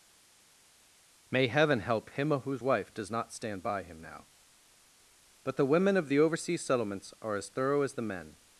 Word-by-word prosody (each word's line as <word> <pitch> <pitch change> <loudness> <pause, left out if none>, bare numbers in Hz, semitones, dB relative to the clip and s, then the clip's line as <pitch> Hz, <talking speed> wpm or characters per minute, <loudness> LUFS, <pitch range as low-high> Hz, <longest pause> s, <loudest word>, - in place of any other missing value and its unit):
May 130 +1 +4
heaven 150 -2 +4
help 110 -1 -2
him 145 +2 -1
whose 135 -2 -2
wife 135 +1 0
does 110 -3 -8
not 115 +1 -4
stand 105 -6 -7
by 100 -2 -3
him 85 -2 -18
now! 80 -1 -16 1.2
But 135 0 -4
the 145 - +3
women 185 +7 +5
of 180 -7 +2
the 140 +1 +3
Overseas 165 +1 +2
settlements 100 -6 -2
are 110 -2 -3
as 100 0 -6
thorough 135 +6 +1
as 135 - -2
the 120 - -6
men. 85 -8 -8
125 Hz, 175 wpm, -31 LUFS, 100-145 Hz, 1.2 s, women